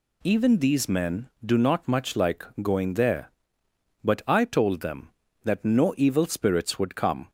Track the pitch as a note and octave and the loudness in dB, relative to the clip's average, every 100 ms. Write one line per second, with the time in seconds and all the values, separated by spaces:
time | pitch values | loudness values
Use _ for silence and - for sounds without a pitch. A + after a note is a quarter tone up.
0 | _ _ E3+ A3 B3 A3 C3+ C#3+ - F#2 | _ _ -2 2 4 4 2 0 0 0
1 | F2 F2+ B2 _ A2 A#2 B2 E3+ - B2+ | 0 -4 -8 _ 0 2 4 0 -2 -4
2 | B2+ G#2 F2 - - - G#2 F#2+ F#2 F#2 | -2 0 0 -2 -10 -6 -2 0 0 0
3 | A#2+ D#2+ - _ _ _ _ _ _ _ | 0 0 -8 _ _ _ _ _ _ _
4 | G#2 G#2 - F#3+ A#3 - G#2 F2+ E2 C#2 | -2 -2 0 0 2 0 0 -2 -6 -10
5 | C#2 _ _ _ A2 G2+ G#2+ A2+ F3 D3 | -14 _ _ _ -4 -2 0 2 2 2
6 | C#3 C3+ E3+ - G#2+ F2 - - F#2+ - | 2 2 -2 0 0 0 -2 -4 -6 -2
7 | G2 C2+ - | -2 -2 -8